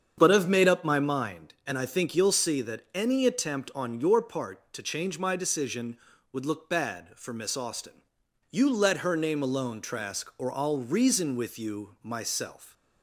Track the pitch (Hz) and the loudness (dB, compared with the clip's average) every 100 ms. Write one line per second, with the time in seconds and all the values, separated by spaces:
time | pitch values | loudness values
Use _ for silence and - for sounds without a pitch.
0 | _ - 165 208 175 190 185 180 156 147 | _ 6 8 8 4 6 6 4 2 2
1 | 143 143 110 87 78 _ - 135 131 185 | 2 0 -4 -8 -20 _ -8 -4 -2 -2
2 | 165 156 196 185 170 143 113 113 _ 185 | 0 2 4 4 0 0 -2 -10 _ -4
3 | 233 262 254 247 160 139 131 139 123 117 | 0 2 2 2 -4 -6 -6 -6 -6 -2
4 | 160 226 226 165 107 95 _ - - 151 | 2 2 2 -8 -8 -10 _ -12 -6 -4
5 | 190 156 185 185 175 165 135 120 117 117 | -4 -4 -4 -2 -2 -2 -4 -4 -8 -10
6 | _ _ _ 135 135 151 - 170 127 90 | _ _ _ -6 -4 -6 -2 -2 -2 -6
7 | 85 - - 113 107 139 120 107 - _ | -16 -16 -12 -8 -6 -6 -6 -10 -14 _
8 | _ _ _ _ _ 180 277 233 196 165 | _ _ _ _ _ 2 2 4 4 4
9 | 180 165 156 151 135 135 127 110 - 117 | 0 0 0 0 0 -2 -2 -6 -8 -6
10 | 101 95 - - 127 135 147 147 120 185 | -6 -8 -10 -8 -6 -2 -2 -2 0 2
11 | 254 190 156 123 113 - 110 104 101 _ | 4 2 0 -2 -4 -6 -8 -8 -10 _
12 | 107 117 101 - 104 - - _ _ _ | -10 -8 -6 -6 -8 -12 -20 _ _ _